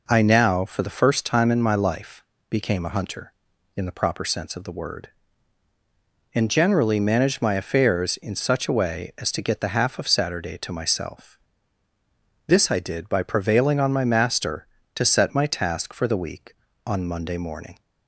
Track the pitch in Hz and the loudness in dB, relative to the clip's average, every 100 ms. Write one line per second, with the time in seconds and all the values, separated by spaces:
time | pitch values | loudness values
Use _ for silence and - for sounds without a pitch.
0 | - 117 107 113 113 92 92 - 92 - | 4 4 6 6 6 2 -2 -4 -6 2
1 | 131 - - 120 117 120 117 104 98 80 | 2 2 0 2 4 2 2 2 0 -2
2 | - - _ _ _ 110 - 95 85 98 | -10 -20 _ _ _ -4 0 -2 0 -4
3 | 90 - - _ _ _ _ - 92 - | -4 -10 -14 _ _ _ _ -8 -8 -2
4 | 87 - 82 - 82 - 92 85 82 - | -2 -2 -6 -6 -8 -10 -10 -8 -8 -10
5 | - _ _ _ _ _ _ _ _ _ | -16 _ _ _ _ _ _ _ _ _
6 | _ _ _ 120 113 - 180 190 110 107 | _ _ _ -2 2 2 4 4 2 2
7 | 101 113 139 - 110 98 - 135 127 87 | 2 2 2 0 0 0 0 2 4 2
8 | 90 - - 101 - 127 - 120 87 82 | -2 -6 -8 -6 -2 -2 0 0 -2 -4
9 | 92 - - - - 107 98 110 123 - | -10 -8 -6 -4 -4 -2 -2 0 -2 -4
10 | - - 87 87 85 - - 85 82 - | 0 0 0 -4 -8 -10 -8 -6 -4 -4
11 | 85 - - _ _ _ _ _ _ _ | -6 -12 -20 _ _ _ _ _ _ _
12 | _ _ _ _ - 185 - 98 90 85 | _ _ _ _ 2 2 4 -2 -2 -8
13 | 85 98 92 110 98 110 139 143 135 135 | -2 -2 0 0 4 4 4 2 2 0
14 | 123 113 120 - 82 78 _ _ _ - | 2 2 2 0 -4 -8 _ _ _ -4
15 | 120 - 98 139 147 - 90 82 - - | 0 2 2 2 -2 -2 -2 -2 -8 -4
16 | 120 101 82 80 - _ _ _ - 98 | -2 0 -2 -10 -18 _ _ _ -4 -2
17 | 90 85 82 87 85 78 80 - _ _ | -2 -4 -4 -4 -6 -8 -12 -18 _ _